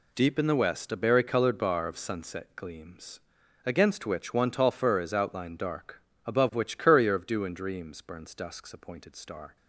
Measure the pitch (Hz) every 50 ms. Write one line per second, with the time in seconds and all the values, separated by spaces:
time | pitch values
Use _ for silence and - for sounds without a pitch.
0 | _ _ _ - 127 143 139 - 151 151 151 131 110 90 80 - - - 113 92
1 | 107 113 120 123 120 123 - 127 127 127 120 123 117 95 87 85 82 82 80 -
2 | - - 98 85 80 - - 92 - _ _ - - 90 82 80 78 85 90 -
3 | - - - - _ _ _ _ _ _ _ _ _ 127 123 156 202 214 196 -
4 | - 107 92 82 - - - 120 123 123 120 135 131 127 - - 127 123 104 92
5 | 87 80 101 101 101 95 - 92 87 85 85 82 101 92 82 80 - - - -
6 | _ _ _ _ _ - 104 131 131 120 - 117 107 - - - - 165 160 139
7 | 117 104 98 92 85 - 113 107 98 92 87 87 95 95 95 92 82 78 73 -
8 | _ - 90 82 80 - - - 92 85 - - - - - 90 - - 87 85
9 | - 80 - - - - 85 78 73 73 _ _ _